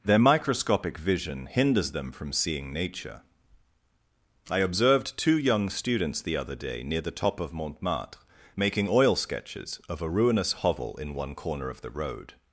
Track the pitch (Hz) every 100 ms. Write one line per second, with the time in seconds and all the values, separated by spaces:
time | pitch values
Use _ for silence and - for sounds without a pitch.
0 | 104 107 123 156 143 123 - 98 87 78
1 | 82 90 - 67 - - 139 113 73 78
2 | 65 - 73 - 82 73 67 71 90 -
3 | - - _ _ _ - _ _ _ _
4 | _ _ _ _ - 92 95 92 123 135
5 | - - 156 160 135 107 98 - - 117
6 | 80 64 90 76 65 65 67 60 67 80
7 | 80 - 101 - 82 80 78 76 92 73
8 | - - _ _ - - 101 104 101 113
9 | 135 92 - 57 - - - - - 82
10 | 82 92 120 110 90 - 90 78 58 -
11 | 76 71 69 - 87 73 65 62 58 67
12 | 73 55 - - _